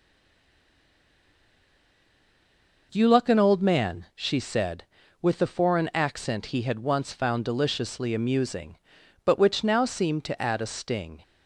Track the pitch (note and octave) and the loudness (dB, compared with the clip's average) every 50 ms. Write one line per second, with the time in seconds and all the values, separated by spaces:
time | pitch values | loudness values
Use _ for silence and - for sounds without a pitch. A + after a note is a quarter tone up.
0 | _ _ _ _ _ _ _ _ _ _ _ _ _ _ _ _ _ _ _ _ | _ _ _ _ _ _ _ _ _ _ _ _ _ _ _ _ _ _ _ _
1 | _ _ _ _ _ _ _ _ _ _ _ _ _ _ _ _ _ _ _ _ | _ _ _ _ _ _ _ _ _ _ _ _ _ _ _ _ _ _ _ _
2 | _ _ _ _ _ _ _ _ _ _ _ _ _ _ _ _ _ _ - G3+ | _ _ _ _ _ _ _ _ _ _ _ _ _ _ _ _ _ _ 0 4
3 | A3+ A#3 A#3 A#3+ A#3+ - A3+ A3 G3+ G3+ G3+ F3 F#3+ G3 F3+ C#3+ A2 F#2 E2+ F2 | 6 6 6 6 6 4 4 6 6 6 4 4 4 2 2 2 0 -2 -4 -8
4 | F2+ _ _ - - - - C3 - - - A#2 G2 F2 E2+ F2 - _ _ _ | -14 _ _ -10 -6 -2 -2 -4 -4 -2 -2 -2 -2 -2 -4 -10 -14 _ _ _
5 | _ _ _ _ - F3 E3 - F3+ E3 - - F3 F3+ F3 E3+ E3 - - E3 | _ _ _ _ -2 -2 0 0 -2 -2 0 0 2 2 2 2 0 -2 -2 -2
6 | D#3 C#3+ - - - - A#2 G#2 - - - B2+ A#2 C3 A#2 A2 A2+ C#3+ C#3 C#3 | -2 -2 -4 -6 -6 -4 -4 -4 -4 -4 -4 -4 -2 -2 -4 -4 -2 -2 -2 -2
7 | C3+ - - - C3 B2 A#2 A#2 A2 B2 A#2 B2 D3 C#3+ - - B2 - - - | -2 -8 -6 -4 -2 -2 -2 -2 -2 -4 -2 0 -2 -2 -2 -4 -6 -6 -6 -6
8 | B2+ A#2+ A2+ A2 A#2 B2 C3 C3+ B2+ A#2+ - F2+ D#2+ D#2+ E2+ _ _ _ _ - | -4 -4 -2 -2 -2 0 0 0 -2 -2 -6 -12 -12 -14 -20 _ _ _ _ -20
9 | - _ _ _ _ F#3 E3 - G3 G3+ G3 - - G#3+ G#3+ A#3 B3+ A#3+ - - | -20 _ _ _ _ 0 4 4 4 2 2 0 -2 0 0 0 0 -2 -2 -2
10 | G3 D#3+ D3+ D#3 - - - - B2 A#2+ A2 A2 A2+ A2 - - - - B2 G#2 | -2 -2 -2 -4 -4 -6 -6 -4 -2 -4 -2 -4 -4 -8 -8 -12 -6 -6 -6 -6
11 | E2+ D#2+ D#2+ D#2 - _ _ _ _ | -6 -10 -14 -20 -20 _ _ _ _